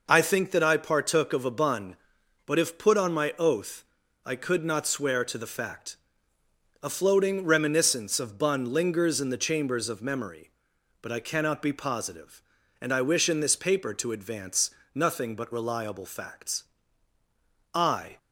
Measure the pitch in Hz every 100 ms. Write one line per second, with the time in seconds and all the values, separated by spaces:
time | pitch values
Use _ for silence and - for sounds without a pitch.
0 | - 160 160 196 185 175 156 156 - 151
1 | 143 165 135 143 127 120 156 117 95 92
2 | _ _ _ _ - 147 160 - 208 214
3 | 185 160 147 - 165 113 - - _ _
4 | _ _ - 127 - 180 160 151 - -
5 | 143 127 120 120 113 - 113 82 - -
6 | _ _ _ _ _ _ _ _ 147 -
7 | 190 196 190 196 175 156 151 156 160 123
8 | 104 - 120 101 147 139 120 147 180 165
9 | 170 131 135 123 - 156 139 123 110 104
10 | 123 135 101 80 - _ _ _ _ _
11 | 113 117 - 156 156 147 147 139 143 117
12 | 98 85 76 - _ _ _ _ 123 131
13 | 131 165 - 156 147 - 180 190 123 101
14 | 120 110 98 110 92 - - - _ 135
15 | 160 - 120 107 117 117 117 117 107 98
16 | 92 - 95 - - - - _ _ _
17 | _ _ _ _ _ _ _ 170 170 110
18 | 82 - _